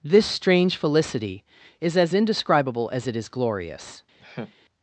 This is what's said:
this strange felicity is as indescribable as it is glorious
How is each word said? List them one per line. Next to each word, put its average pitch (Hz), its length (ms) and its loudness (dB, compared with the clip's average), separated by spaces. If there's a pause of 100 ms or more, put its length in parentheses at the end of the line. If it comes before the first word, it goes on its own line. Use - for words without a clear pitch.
this 196 220 6
strange 180 520 2
felicity 135 640 -2 (360)
is 160 160 -4
as 175 200 2
indescribable 147 760 0
as 127 160 -4
it 117 80 -6
is 113 140 -6
glorious 98 720 -6 (800)